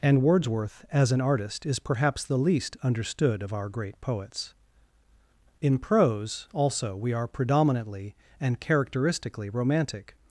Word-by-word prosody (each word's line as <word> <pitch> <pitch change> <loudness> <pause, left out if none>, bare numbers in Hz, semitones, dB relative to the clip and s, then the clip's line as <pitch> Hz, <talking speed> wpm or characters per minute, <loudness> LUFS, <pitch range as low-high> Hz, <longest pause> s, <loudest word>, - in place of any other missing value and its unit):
And 140 -2 +6
Wordsworth 120 - +2
as 140 -4 +4
an 130 0 +3
artist 130 -5 -1
is 135 -6 -1
perhaps 140 +5 0
the 140 -2 -1
least 145 +2 +1
understood 115 -2 0
of 100 +2 -8
our 100 -1 -5
great 100 -1 -8
poets. 110 -7 -6 1.1
In 135 -2 +4
prose 125 - +2
also 140 -9 0
we 120 +5 -2
are 115 0 -2
predominantly 120 -7 0 0.2
and 125 -3 -1
characteristically 140 -6 0
romantic. 125 -2 -1
125 Hz, 135 wpm, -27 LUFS, 110-140 Hz, 1.1 s, And